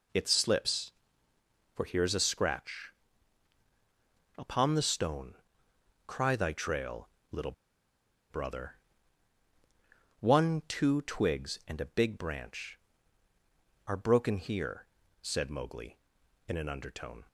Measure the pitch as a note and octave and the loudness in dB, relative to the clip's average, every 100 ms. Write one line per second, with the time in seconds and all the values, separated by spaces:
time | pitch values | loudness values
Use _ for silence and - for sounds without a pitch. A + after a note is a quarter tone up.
0 | _ F#2+ - - - G#2 - - - _ | _ -2 2 2 4 2 2 -4 -6 _
1 | _ _ _ _ _ _ _ - - F2+ | _ _ _ _ _ _ _ -8 -2 2
2 | F2+ F#2+ - - F2 C2 - - - _ | 2 2 0 2 0 0 -8 -14 -14 _
3 | _ _ _ _ _ _ _ _ _ _ | _ _ _ _ _ _ _ _ _ _
4 | _ _ _ - - B2 C3+ D#3 - - | _ _ _ -16 -4 2 4 4 2 0
5 | E2+ C#2+ C2 - _ _ _ _ _ _ | -2 -4 -10 -18 _ _ _ _ _ _
6 | - - C3 B2+ E2+ D#2 - D2+ B1+ A#1 | -14 -2 0 2 0 -2 -2 -2 -4 -10
7 | - _ _ D#2 C2+ - _ _ _ _ | -14 _ _ -6 -6 -8 _ _ _ _
8 | _ _ _ D#2 C2+ B1+ B1+ - _ _ | _ _ _ -6 -4 -6 -10 -16 _ _
9 | _ _ _ _ _ _ _ _ _ _ | _ _ _ _ _ _ _ _ _ _
10 | _ _ G#2+ C#3+ E3 D#3+ - - C#3+ C#3+ | _ _ 6 6 6 0 -2 2 4 2
11 | - - F#2 C#2 C2+ - - D2+ D#2+ - | -2 0 2 2 -4 -12 -8 -6 -2 0
12 | A#2 G2+ E2+ C#2 A#1+ - - - _ _ | 0 0 -6 -6 -10 -12 -14 -16 _ _
13 | _ _ _ _ _ _ _ _ - F#2+ | _ _ _ _ _ _ _ _ -6 -2
14 | A2+ A#2+ A#2+ G2+ - G2+ C2 G1+ - _ | 6 6 6 -2 -2 -2 -4 -6 -16 _
15 | _ _ - - C#2 C#2+ B1 A1+ A#1 - | _ _ -4 -2 -2 -4 -8 -10 -14 -16
16 | _ _ _ _ - E2+ D2 C#2 C2+ - | _ _ _ _ -6 -4 -4 -6 -10 -12
17 | A#1+ A#1 - | -14 -14 -20